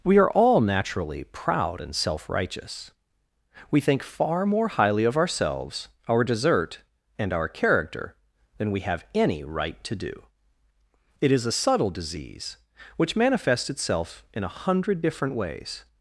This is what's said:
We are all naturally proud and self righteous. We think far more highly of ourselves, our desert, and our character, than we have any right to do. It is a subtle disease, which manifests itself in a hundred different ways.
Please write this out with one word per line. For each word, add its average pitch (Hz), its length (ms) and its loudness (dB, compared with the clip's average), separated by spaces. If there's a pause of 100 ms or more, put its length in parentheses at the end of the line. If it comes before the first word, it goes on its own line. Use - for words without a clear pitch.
We 196 140 6
are 196 140 6
all 220 300 6
naturally 95 640 0
proud 107 540 -2
and 71 160 -10
self - 320 -2
righteous. - 640 -6 (760)
We 147 120 4
think 139 200 2
far 170 460 -2
more 208 220 2
highly 104 340 4
of 117 120 2
ourselves, 73 720 -2 (180)
our 117 160 4
desert, 113 560 0 (400)
and 101 120 -2
our 82 160 -2
character, - 680 -2 (420)
than 107 140 -2
we 98 80 0
have 92 340 -4
any 131 300 0
right 78 400 -6
to - 120 -6
do. 87 280 -8 (960)
It 143 120 2
is 127 140 4
a 113 60 0
subtle 180 400 2
disease, 78 680 -10 (400)
which 165 180 0
manifests 220 540 2
itself - 640 -4
in 104 100 -4
a 92 40 -4
hundred 185 560 -2
different 147 340 -2
ways. - 540 -8 (140)